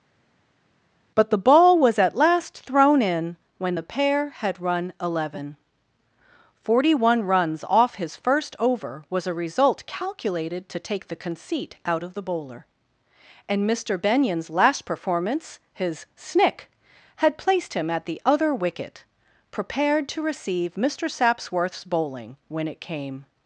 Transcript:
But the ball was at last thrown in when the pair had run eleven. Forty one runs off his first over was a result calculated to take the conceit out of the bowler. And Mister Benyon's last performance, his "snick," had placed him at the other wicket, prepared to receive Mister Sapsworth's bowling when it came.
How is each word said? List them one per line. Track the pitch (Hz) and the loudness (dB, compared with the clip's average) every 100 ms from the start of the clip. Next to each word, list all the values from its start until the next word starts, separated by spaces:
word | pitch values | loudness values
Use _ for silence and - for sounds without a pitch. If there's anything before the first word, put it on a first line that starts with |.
| _ _ _ _ _ _ _ _ _ _ _ | _ _ _ _ _ _ _ _ _ _ _
But | - 214 | 0 2
the | 202 | 2
ball | 214 302 359 349 | 6 8 8 6
was | 254 220 | 4 4
at | 185 208 | 0 4
last | 320 349 - - - | 2 2 -2 -20 -2
thrown | 269 277 294 | 4 6 4
in | 208 170 165 175 _ _ | 2 0 -4 -8 _ _
when | 185 | -4
the | 175 | -2
pair | 165 254 285 285 294 | -4 -2 0 0 -2
had | - 208 180 | -4 -6 -2
run | 180 175 180 - | -2 -2 -4 -6
eleven. | 175 165 156 151 143 147 _ _ _ _ _ _ _ _ _ _ | -4 -4 -4 -8 -12 -14 _ _ _ _ _ _ _ _ _ _
Forty | - 233 320 | 0 2 4
one | 294 226 233 | 4 4 2
runs | 190 190 165 156 - | 2 2 2 -4 0
off | 208 247 - | 2 2 0
his | 165 - | -10 -4
first | - 285 302 - | 0 0 -2 -2
over | 233 240 123 143 - | -2 0 -6 -12 -6
was | 185 180 | -4 -4
a | |
result | 170 170 165 262 156 - | -4 -4 2 2 2 -10
calculated | - 381 415 214 175 160 175 185 | -8 -8 -6 -4 -4 -4 -8 -8
to | 170 | -12
take | - 202 - | -6 -8 -6
the | 170 | -10
conceit | 180 170 - 320 170 - | -8 -8 -6 -6 -6 -8
out | - 165 | -4 -4
of | 175 | -4
the | 180 | -10
bowler. | 185 170 139 120 _ _ _ _ _ _ - - - | -6 -6 -6 -16 _ _ _ _ _ _ -20 -20 -4
And | 202 208 | -2 0
Mister | 233 - 185 | -2 -4 -2
Benyon's | 202 254 254 170 160 | 0 2 2 -2 -4
last | 160 233 277 - | 2 2 2 -8
performance, | 160 - 175 185 302 - - _ | -6 -2 -2 -2 -4 -8 -20 _
his | - 185 156 - _ | -4 -4 -4 -14 _
"snick," | - 339 339 - - _ _ _ _ - | -2 2 2 0 -20 _ _ _ _ 0
had | 311 - | 0 0
placed | - 381 - | 0 0 -2
him | 185 160 | -4 -2
at | 165 - | -4 -6
the | 165 | -2
other | - 294 311 | 0 2 2
wicket, | 254 180 - 117 - _ _ _ _ _ | 0 -2 -4 -12 -14 _ _ _ _ _
prepared | - 190 262 294 302 277 | -8 -6 -2 0 0 -2
to | - | -6
receive | 311 285 - 180 175 - | -6 -6 -4 -2 -2 -2
Mister | 254 - 220 | -2 -2 -6
Sapsworth's | - 233 233 - 180 180 - | 0 0 0 -4 -2 -2 -4
bowling | - 170 151 131 110 135 _ | -4 -2 -2 -6 -14 -18 _
when | 156 156 | -6 -6
it | - | -8
came. | - 156 139 135 139 _ | -10 -8 -8 -10 -16 _